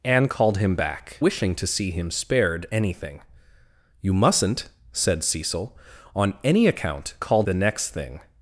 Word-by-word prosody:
Anne 130 +1 +4
called 110 -5 +2
him 95 -2 +1
back, - - -5
wishing 90 -2 +1
to 95 - -4
see 95 +1 0
him 85 -1 -5
spared 85 0 0
anything. 90 -9 -4 0.8
'You 95 0 0
mustn't,' 95 - +3 0.2
said - - +1
Cecil, 80 -1 -2 0.4
'on 100 -1 +1
any 210 - +5
account 70 - -2
called 110 -2 +2
the 95 - 0
next 105 +3 0
thing. - - -10
95 Hz, 150 wpm, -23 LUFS, 85-110 Hz, 0.8 s, any